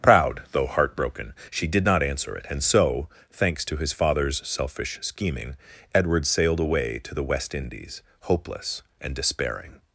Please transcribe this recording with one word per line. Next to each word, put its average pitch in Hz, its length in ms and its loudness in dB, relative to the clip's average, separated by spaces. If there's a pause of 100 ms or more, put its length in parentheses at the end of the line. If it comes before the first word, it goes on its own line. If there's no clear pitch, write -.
Proud, 78 400 6 (100)
though 67 140 2
heartbroken, 64 680 -2 (160)
she - 160 -4
did 95 220 2
not 92 160 4
answer 69 340 -4
it, - 140 -12
and 69 120 -4
so, 69 460 4 (240)
thanks 85 320 0
to 76 140 -4
his 76 160 -4
father's 73 520 0
selfish - 540 -6
scheming, 67 560 -6 (380)
Edward 85 320 4
sailed 82 340 2
away 67 440 -2
to - 100 -14
the 71 100 -4
West 69 300 -4
Indies, - 480 -10 (200)
hopeless - 600 -4 (180)
and 67 160 -8
despairing. 62 640 -6 (140)